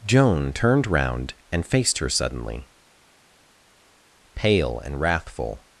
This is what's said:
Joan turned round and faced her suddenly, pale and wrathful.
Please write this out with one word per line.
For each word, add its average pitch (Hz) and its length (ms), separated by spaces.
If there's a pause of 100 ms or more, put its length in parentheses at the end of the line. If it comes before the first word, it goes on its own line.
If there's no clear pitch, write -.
Joan 101 480
turned 123 360
round 64 480 (160)
and 87 140
faced - 340
her 67 100
suddenly, 58 580 (1700)
pale 76 420
and 69 220
wrathful. 76 640 (140)